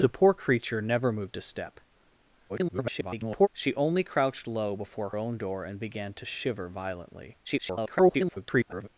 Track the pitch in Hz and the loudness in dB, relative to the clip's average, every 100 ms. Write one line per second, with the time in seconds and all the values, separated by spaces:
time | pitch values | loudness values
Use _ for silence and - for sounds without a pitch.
0 | 127 - 190 190 - 120 - 113 107 120 | 2 6 4 6 2 2 2 -2 2 2
1 | 123 107 98 95 - - 85 - _ _ | 2 0 -4 -6 -6 -6 -8 -12 _ _
2 | _ _ _ _ _ 98 175 - 127 - | _ _ _ _ _ -2 -2 0 -4 -4
3 | 95 113 110 104 196 - 139 139 151 180 | -4 -4 -4 4 4 4 -2 2 2 2
4 | 180 156 135 - - 113 104 101 101 - | 0 0 0 0 -6 -4 -2 -4 -8 -6
5 | 101 104 113 117 98 95 87 101 110 104 | -6 -4 -4 -4 -4 -4 -6 -8 -8 -6
6 | 101 - - - 135 101 90 95 95 87 | -8 -8 -10 -4 -4 -4 -8 -6 -6 -8
7 | - - - - - 143 - 113 110 - | -10 -16 -18 -16 -4 -4 -2 -4 -2 6
8 | 185 135 180 98 - 135 - 92 98 | 6 6 0 -2 0 2 2 -6 -10